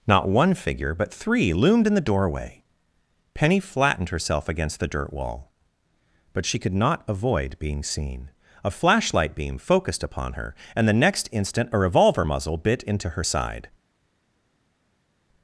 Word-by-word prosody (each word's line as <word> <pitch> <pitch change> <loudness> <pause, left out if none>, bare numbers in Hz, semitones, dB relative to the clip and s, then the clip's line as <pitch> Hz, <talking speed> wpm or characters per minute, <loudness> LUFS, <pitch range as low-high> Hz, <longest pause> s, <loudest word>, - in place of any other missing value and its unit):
Not 95 -2 +5
one 150 - +5
figure 175 - -4
but - - -3
three 235 0 +1
loomed 220 +3 +5
in 215 - +3
the 200 - +3
doorway! 95 - -2 0.7
Penny 165 +6 +3
flattened 140 - 0
herself 85 -1 -3
against 80 -1 -4
the - - -2
dirt 70 -1 -6
wall. 60 +1 -9 0.8
But - - -4
she - - 0
could - - -4
not 105 +5 +1
avoid 100 - -2
being 75 -1 -6
seen. 70 -4 -6 0.3
A - - -1
flashlight - - +3
beam 70 -3 -7
focused 185 - 0
upon 65 -2 -7
her, - - -10 0.2
and 115 -1 +3
the 105 - +5
next 125 - +3
instant 115 +2 -2
a 110 - +1
revolver 95 -3 +5
muzzle 75 +2 -3
bit 110 +9 0
into 100 -3 -3
her - - -6
side. - - -3
95 Hz, 155 wpm, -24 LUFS, -, 0.8 s, Not